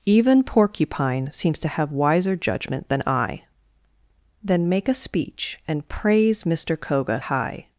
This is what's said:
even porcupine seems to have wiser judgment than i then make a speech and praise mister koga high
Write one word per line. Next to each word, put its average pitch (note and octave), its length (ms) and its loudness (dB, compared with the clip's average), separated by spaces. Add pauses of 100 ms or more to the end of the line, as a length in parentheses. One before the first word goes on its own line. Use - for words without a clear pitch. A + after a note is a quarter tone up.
even A#3+ 360 6
porcupine C#3 880 0
seems D#3+ 280 -2
to - 80 -4
have D3+ 240 -2
wiser D#3+ 440 2
judgment - 540 -6
than C#3 160 0
i B2 380 -2 (1000)
then F3+ 240 2
make F#3+ 220 0
a C4 60 2
speech - 720 -6
and D3+ 200 -4
praise G#3+ 560 2
mister E3 320 0
koga C3 460 -2
high C3 480 -6 (120)